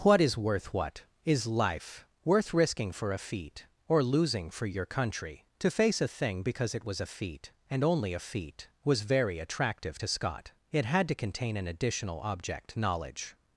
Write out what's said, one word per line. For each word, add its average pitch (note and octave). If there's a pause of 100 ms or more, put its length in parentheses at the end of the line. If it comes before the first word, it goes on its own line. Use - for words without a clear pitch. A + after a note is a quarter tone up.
What G3+
is D3
worth G#2
what? E2 (220)
Is C#3
life A2 (180)
worth G3
risking C#3+
for G2+
a F#2+
feat, - (200)
or D#3+
losing B2+
for -
your F#2+
country? F#2+ (140)
To F#3+
face A3
a C#3
thing G2
because A#2
it A#2
was G2
a G2
feat, - (180)
and C3+
only C#3
a F2
feat, - (160)
was C3
very G#2+
attractive E2+
to -
Scott: - (180)
it D3
had E3
to D3+
contain A2
an F#2+
additional F2
object F#2+
knowledge. E2+ (220)